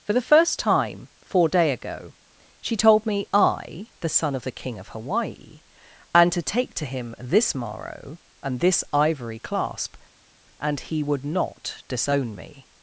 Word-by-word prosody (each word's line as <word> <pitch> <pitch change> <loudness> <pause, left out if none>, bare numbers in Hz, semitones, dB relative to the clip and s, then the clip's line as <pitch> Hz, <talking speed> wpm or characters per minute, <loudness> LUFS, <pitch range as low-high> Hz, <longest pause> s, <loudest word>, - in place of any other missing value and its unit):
For 210 - 0
the 250 - +3
first 310 +7 +5
time, - - 0
four 180 -4 +3
day 165 -2 +3
ago, 125 - -8 0.5
she 230 - -3
told 220 0 +6
me 205 -2 -2
I 205 -1 +1
the 165 - -2
son 150 -2 +2
of 130 - -6
the 130 - -4
king 120 -3 -8
of 95 - -15
Hawaii, 110 0 -5 0.5
and 170 0 +8
to 175 0 -1
take 245 +10 -1
to 155 - -3
him 125 -3 -7
this 200 - +2
maro 125 +5 -9 0.2
and 130 -3 -4
this 180 0 +4
ivory 145 -7 0
clasp, - - -4 0.7
and 150 -1 -1
he 155 -2 -4
would 145 -2 -2
not 170 +5 -4
disown 130 -2 -1
me. 135 +7 -16
150 Hz, 165 wpm, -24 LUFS, 130-185 Hz, 0.7 s, and